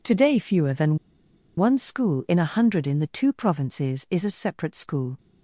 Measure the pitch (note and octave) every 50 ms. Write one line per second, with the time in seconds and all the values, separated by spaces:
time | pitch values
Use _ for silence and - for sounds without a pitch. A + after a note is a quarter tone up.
0 | _ - A#3 F#3 C4+ D4 D4 G#3+ - - G3+ F3 D3+ C#3 C3+ - D#3 D3+ D#3 D3+
1 | _ _ _ _ _ _ _ _ _ _ _ E3 F#3+ A#3+ C4+ C4 - - - -
2 | B3+ G3 C#3+ C3 - - F3 F3 E3 D#3 - G#3+ A#3 A3+ G3+ F3 C3+ C#3 C#3 D3+
3 | D#3 D#3 - - C4+ C#4 C#4 - - G#3 D#3+ C#3+ C3+ C3 - - C#3+ C3 C3 C3
4 | - _ F#3 F3 F#3+ G#3 - - - G3 - - - D#3 - - - - - C#3
5 | C3 B2 C3 - _ _ _ _